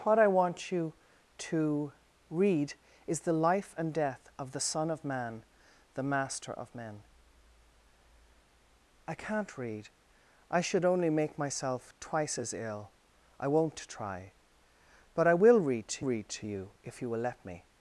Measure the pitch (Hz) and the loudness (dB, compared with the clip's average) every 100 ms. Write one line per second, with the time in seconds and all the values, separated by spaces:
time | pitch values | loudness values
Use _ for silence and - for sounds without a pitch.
0 | 214 220 208 185 180 165 - 180 160 - | 4 6 6 6 2 -2 -4 -2 -2 -8
1 | _ _ _ - - 160 156 147 147 - | _ _ _ -16 -2 0 2 0 -4 -10
2 | _ _ _ 160 202 165 143 - _ - | _ _ _ 2 4 4 0 -6 _ -16
3 | - 165 - 160 165 196 - - 165 156 | -6 -4 0 2 2 2 -2 -6 -4 -2
4 | 143 127 - - 135 139 - 160 160 156 | -2 -4 -18 -12 -10 -6 -4 -2 -2 -4
5 | 143 131 120 113 - _ - - _ - | -4 -6 -6 -10 -16 _ -20 -20 _ -6
6 | 139 139 135 - - - 117 123 113 104 | -2 -2 -2 -8 -10 -10 -12 -12 -14 -14
7 | - - _ _ _ _ _ _ _ _ | -20 -20 _ _ _ _ _ _ _ _
8 | _ _ _ _ _ _ _ _ _ _ | _ _ _ _ _ _ _ _ _ _
9 | - 160 - 214 202 - 120 107 107 _ | -12 -10 -6 -6 -6 -8 -8 -8 -12 _
10 | _ _ _ _ _ 175 170 196 180 180 | _ _ _ _ _ -2 2 2 4 4
11 | 170 156 151 - 143 - 135 127 - - | 4 2 0 -2 -4 -4 -4 -4 -8 -18
12 | - 160 151 - 120 92 110 104 104 _ | -4 -2 -2 -4 -6 -6 -6 -8 -10 _
13 | _ _ _ _ 139 151 160 - - - | _ _ _ _ 0 2 2 -4 -16 -10
14 | 104 92 98 _ _ _ _ _ _ - | -8 -8 -12 _ _ _ _ _ _ -20
15 | _ - 165 175 214 240 143 117 - - | _ 2 4 8 8 8 4 0 -4 -4
16 | 135 113 104 - 107 101 95 _ 120 - | -2 -2 -4 -10 -6 -6 -8 _ -18 -10
17 | 123 113 123 120 101 85 _ _ | -6 -4 -4 -6 -14 -16 _ _